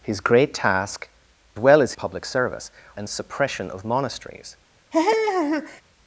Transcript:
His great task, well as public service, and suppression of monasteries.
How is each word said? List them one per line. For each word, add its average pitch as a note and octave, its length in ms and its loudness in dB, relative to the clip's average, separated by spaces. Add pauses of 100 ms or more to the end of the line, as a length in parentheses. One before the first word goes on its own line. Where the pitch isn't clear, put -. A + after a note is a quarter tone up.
His G#2 160 -4
great C3 340 4
task, - 560 -2 (500)
well C3+ 240 8
as A2+ 140 0
public F2+ 280 -8
service, - 460 -4 (280)
and G#2 120 -10
suppression - 640 -6
of F#2+ 140 -12
monasteries. - 720 -6 (1500)